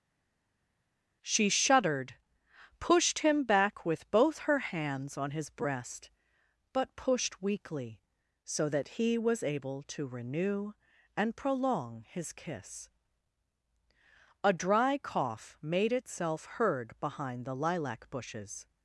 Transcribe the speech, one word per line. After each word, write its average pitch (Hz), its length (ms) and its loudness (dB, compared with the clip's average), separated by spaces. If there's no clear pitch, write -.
She - 260 2
shuddered, 170 680 4
pushed - 400 4
him 294 260 4
back 202 400 2
with 160 260 -2
both 233 280 6
her 294 200 2
hands 143 580 -4
on 139 160 -4
his 156 180 -6
breast, - 580 -6
but - 240 -2
pushed - 460 0
weakly, 147 580 -4
so 156 240 0
that 139 280 0
he 233 220 2
was 226 240 0
able 139 400 -4
to - 240 -6
renew 175 680 -4
and 220 200 0
prolong 220 680 -2
his - 280 -8
kiss. - 560 -12
A 196 120 6
dry 220 420 4
cough - 640 -4
made 185 320 0
itself 170 540 -4
heard 135 540 0
behind 131 440 -6
the 131 120 -6
lilac 151 520 -2
bushes. - 580 -10